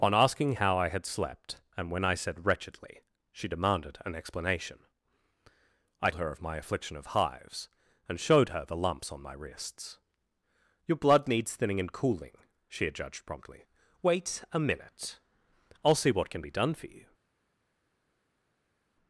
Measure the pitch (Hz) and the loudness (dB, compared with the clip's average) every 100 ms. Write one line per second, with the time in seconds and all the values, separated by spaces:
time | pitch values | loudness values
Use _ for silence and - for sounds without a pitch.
0 | 101 104 131 - 147 120 98 92 87 95 | 4 6 6 4 -2 2 2 4 2 -2
1 | - - 78 - - - _ - 87 87 | -4 -4 -4 -4 -16 -16 _ -8 -4 0
2 | 95 90 - 82 90 90 - - - - | 0 0 -4 -2 0 0 -2 -16 -20 -20
3 | _ _ _ - 85 82 95 92 73 - | _ _ _ -10 -8 0 2 2 -2 -12
4 | 98 82 - 90 87 90 - - _ _ | -10 -10 -8 -4 -2 -2 -4 -14 _ _
5 | _ _ _ _ - _ _ _ _ _ | _ _ _ _ -20 _ _ _ _ _
6 | 95 80 82 73 80 78 - 104 - 73 | -2 -2 -6 -6 -8 -8 -6 -6 -6 -12
7 | 69 110 82 64 - - - _ _ _ | -2 0 0 -2 -16 -16 -16 _ _ _
8 | - 87 - 156 123 85 73 82 90 78 | -10 -8 6 6 6 0 -4 0 0 -2
9 | - 71 69 69 73 - - - - - | -10 -12 -12 -12 -14 -12 -14 -12 -18 -18
10 | _ _ _ _ _ _ _ _ - 160 | _ _ _ _ _ _ _ _ -4 2
11 | 143 143 139 113 113 - 107 98 92 - | 6 6 6 0 0 -2 0 0 -2 -2
12 | 135 92 67 - _ _ _ - 82 69 | 0 0 -6 -20 _ _ _ -2 -2 -2
13 | 69 - - 71 - 62 _ _ _ _ | -10 -10 -10 -12 -12 -20 _ _ _ _
14 | 175 180 180 - - 165 147 87 - - | 2 2 -2 -10 -4 -2 0 -2 -6 -14
15 | - - _ _ _ _ _ - 156 156 | -14 -14 _ _ _ _ _ 0 4 6
16 | 143 98 - 90 76 95 131 160 - - | 4 4 0 -6 -6 0 0 0 -10 -18
17 | - _ _ _ _ _ _ _ _ _ | -20 _ _ _ _ _ _ _ _ _
18 | _ _ _ _ _ _ _ _ _ _ | _ _ _ _ _ _ _ _ _ _